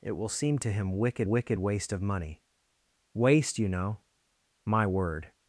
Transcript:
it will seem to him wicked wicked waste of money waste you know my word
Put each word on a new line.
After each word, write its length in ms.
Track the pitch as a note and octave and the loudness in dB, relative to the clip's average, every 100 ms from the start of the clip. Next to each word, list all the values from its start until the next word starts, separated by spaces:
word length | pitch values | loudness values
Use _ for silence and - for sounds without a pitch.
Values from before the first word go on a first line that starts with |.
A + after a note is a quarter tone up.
it 120 | - | -6
will 160 | F2 G#2+ | -4 -4
seem 280 | - D3 C#3+ | -2 0 0
to 120 | A#2 | 0
him 260 | G#2 F#2+ F#2+ | -2 -2 0
wicked 320 | A#2+ - G2+ | 0 0 0
wicked 320 | A#2 - G#2 | 0 0 -2
waste 340 | G2+ G2+ - | 0 -2 -4
of 100 | G2 | -4
money 400 | G2+ G2 D#2 D2+ _ _ _ _ _ _ _ | -2 -2 -4 -12 _ _ _ _ _ _ _
waste 440 | G#2+ B2 D3+ C#3 - | 0 4 4 2 -2
you 100 | G#2 | -2
know 320 | F#2 F#2+ G#2+ _ _ _ _ _ _ | 0 -2 -6 _ _ _ _ _ _
my 220 | - A2 G#2 | 0 2 2
word 460 | F#2+ F2+ D#2 D2+ _ | 2 -2 -4 -10 _